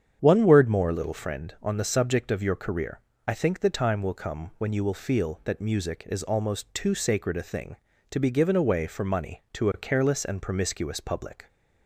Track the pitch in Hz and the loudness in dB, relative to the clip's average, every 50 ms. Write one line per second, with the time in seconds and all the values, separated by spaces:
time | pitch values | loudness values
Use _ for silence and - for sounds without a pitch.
0 | _ _ _ _ - 143 185 226 226 185 151 143 131 113 107 98 90 85 85 82 | _ _ _ _ 6 6 6 8 8 8 10 8 8 6 2 2 2 2 0 -2
1 | 76 78 80 - - 82 73 67 80 - - - - - 107 104 101 - - 131 | -4 -6 -8 -6 -6 -6 -6 -6 -10 -12 -14 -6 -6 -4 -2 -2 -4 0 0 0
2 | 123 123 127 120 - - 113 95 101 98 90 - - - 92 85 73 58 - - | 2 2 0 -2 0 -2 -2 0 0 0 0 0 -2 -4 -2 -2 -4 -4 -8 -14
3 | _ _ _ _ _ - 117 - - 160 185 - - 196 - - 127 117 107 101 | _ _ _ _ _ -6 -4 0 0 -2 0 2 0 0 0 2 0 0 0 0
4 | 98 95 90 - - 87 73 76 82 - - _ 107 107 107 101 101 101 92 - | -2 -4 -4 -4 -6 -8 -6 -6 -10 -12 -8 _ -4 -2 0 0 0 -2 -2 -4
5 | - - 135 113 90 78 78 - - - 95 - 101 107 110 104 87 85 82 _ | -2 0 0 0 0 -2 -4 -8 -6 -6 -6 -4 -2 0 0 0 0 -4 -8 _
6 | - - - 95 - - 107 110 107 107 104 - - _ _ - - 196 202 - | -6 -6 -6 -6 -2 -2 -2 0 0 -2 -4 -4 -8 _ _ -4 -2 -2 -2 0
7 | - - 107 98 - 95 82 87 - - - 82 58 - - _ _ _ _ _ | 0 0 0 0 -2 -4 -4 -4 -6 -6 -8 -8 -8 -10 -16 _ _ _ _ _
8 | _ _ - 139 131 127 120 139 160 180 190 185 160 113 92 85 80 80 - - | _ _ -4 -2 -2 0 2 2 2 4 2 2 2 2 2 0 -2 -4 -6 -6
9 | 104 98 95 90 78 - - - _ _ - - 117 101 95 - - - 139 131 | -2 -2 -2 -2 -4 -6 -14 -18 _ _ -6 0 0 0 0 -2 -2 0 0 2
10 | 135 139 139 - - - 98 92 - - 95 95 92 - - - 85 71 73 - | 2 2 0 -2 -4 -6 -6 -6 -4 -4 -2 -2 -2 -2 -2 -6 -6 -6 -6 -10
11 | _ - 87 - - - - - - _ _ _ _ _ _ _ _ | _ -6 -6 -6 -6 -14 -16 -18 -20 _ _ _ _ _ _ _ _